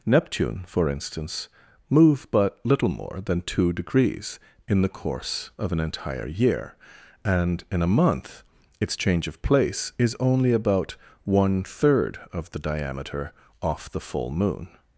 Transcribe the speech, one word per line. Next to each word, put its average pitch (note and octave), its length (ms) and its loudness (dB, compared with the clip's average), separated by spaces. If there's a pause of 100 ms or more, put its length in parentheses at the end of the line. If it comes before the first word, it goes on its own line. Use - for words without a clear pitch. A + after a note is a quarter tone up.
Neptune, F#2 600 2
for E2+ 240 0
instance, - 600 -8 (400)
move D3+ 420 6
but G2+ 340 2
little A#2+ 240 2
more B1 340 -6
than F2 180 -2
two F2+ 320 0
degrees - 640 0 (280)
in G2 140 4
the F#2+ 80 2
course - 680 -8
of F#2 140 -4
an E2+ 80 0
entire C#2 480 -6
year, F2 480 0 (500)
and F2 460 0
in F2 120 0
a E2+ 40 2
month G#2+ 560 0 (380)
its - 140 -4
change E2+ 320 0
of - 160 -12
place - 560 0
is A#2 220 2
only B2+ 320 2
about G#2 420 0 (300)
one G2 380 4
third C3 560 2 (140)
of D#2+ 180 -6
the D#2+ 80 -8
diameter C#2+ 760 -6 (280)
off D#2+ 300 -4
the - 100 -4
full B1+ 300 -6
moon. F2 380 -2 (280)